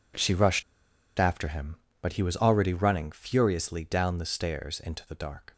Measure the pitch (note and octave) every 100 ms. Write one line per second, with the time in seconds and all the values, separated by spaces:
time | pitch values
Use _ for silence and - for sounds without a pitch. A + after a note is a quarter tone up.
0 | _ - - F#2 G2+ - - _ _ _
1 | _ - F2+ - D#2 D2 C#2+ E2 _ _
2 | F2+ - F2+ E2+ A2+ G#2+ F#2+ F2+ G2+ F#2
3 | D2+ - - B2+ A2+ F2 - E2+ D#2+ F#2
4 | F2+ F2 E2 - F2 D2+ D2 - F2 D#2+
5 | - D#2 D2+ C2+ -